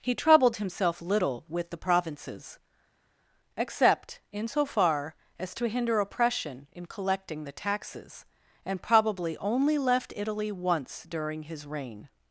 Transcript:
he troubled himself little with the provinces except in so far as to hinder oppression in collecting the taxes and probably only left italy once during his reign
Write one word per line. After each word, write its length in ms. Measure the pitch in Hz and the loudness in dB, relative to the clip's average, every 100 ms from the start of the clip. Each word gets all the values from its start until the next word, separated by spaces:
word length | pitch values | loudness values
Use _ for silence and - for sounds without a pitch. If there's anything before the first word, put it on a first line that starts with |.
he 120 | - | -2
troubled 420 | 247 311 311 254 - | 0 6 8 8 2
himself 420 | 202 - 180 165 | -6 0 0 0
little 460 | 170 208 165 120 - | 0 2 2 -2 -4
with 220 | 170 170 | -6 -4
the 80 | 165 | -6
provinces 800 | 185 175 165 147 - 101 - - _ _ _ _ _ _ _ _ _ - | 2 2 2 -10 -10 -12 -14 -20 _ _ _ _ _ _ _ _ _ -6
except 640 | 247 - 240 165 - - _ | -6 4 4 4 -4 -20 _
in 160 | 208 226 | -8 -2
so 180 | 294 | 0
far 540 | 285 - 175 147 147 _ _ - | 0 4 4 2 -4 _ _ -8
as 160 | 180 | -8
to 120 | - 233 | -2 -2
hinder 320 | 240 233 220 | 0 0 0
oppression 720 | 196 - 240 - 156 127 139 | -2 0 0 0 -6 -10 -14
in 140 | 170 | -14
collecting 580 | 175 - 190 190 - 151 | -12 -6 -2 -2 -4 -8
the 100 | 147 | -8
taxes 720 | - 202 208 - 117 - - - _ _ _ | -6 -4 -4 -6 -14 -14 -20 -20 _ _ _
and 180 | - 190 | -6 -6
probably 540 | - 226 214 185 170 160 | 4 4 4 0 -4 -2
only 400 | 202 247 285 302 | 0 2 2 2
left 340 | 262 247 - | 2 0 0
italy 380 | - 208 208 214 | -6 -4 -2 -4
once 520 | 185 180 165 131 - | -2 0 0 0 -14
during 400 | 165 160 151 156 | -8 -4 -4 -6
his 220 | 151 156 | -8 -10
reign 440 | 147 151 131 104 139 _ _ | -8 -8 -6 -10 -16 _ _